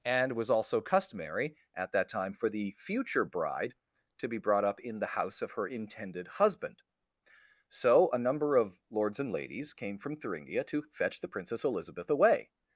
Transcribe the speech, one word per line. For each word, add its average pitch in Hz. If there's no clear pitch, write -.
And 127
was 113
also 110
customary 98
at 92
that 95
time 98
for 113
the 104
future 196
bride 82
to 135
be 117
brought 101
up 101
in 110
the 101
house 98
of 107
her 104
intended 101
husband, -
so 135
a 123
number 143
of 104
lords 104
and 139
ladies 78
came 101
from 143
Thuringia 90
to 147
fetch -
the -
Princess 107
Elizabeth 87
away. 170